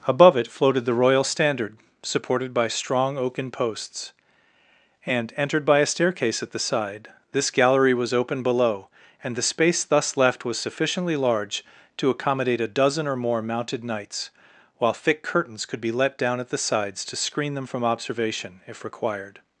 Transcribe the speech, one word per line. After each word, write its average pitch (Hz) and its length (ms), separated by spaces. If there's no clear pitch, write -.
Above 151 280
it 117 120
floated 135 380
the 123 100
royal 131 280
standard. 123 540
Supported 127 500
by 120 140
strong 135 520
oaken 131 320
posts, - 600
and 120 320
entered 147 260
by 143 180
a 147 40
staircase 170 560
at 120 100
the - 60
side, 110 520
this 139 200
gallery 131 420
was 120 180
open 123 300
below, 120 460
and 123 120
the 120 80
space 170 400
thus - 340
left 127 260
was 120 140
sufficiently 160 580
large 117 480
to 139 120
accommodate 127 520
a 117 60
dozen 139 400
or 139 80
more 120 280
mounted 117 400
knights, 107 480
while 113 140
thick - 280
curtains 123 420
could - 160
be 113 120
let 131 260
down 123 220
at 123 100
the 143 80
sides 101 480
to - 100
screen 147 380
them 135 140
from 123 160
observation, 113 840
if - 180
required. 101 580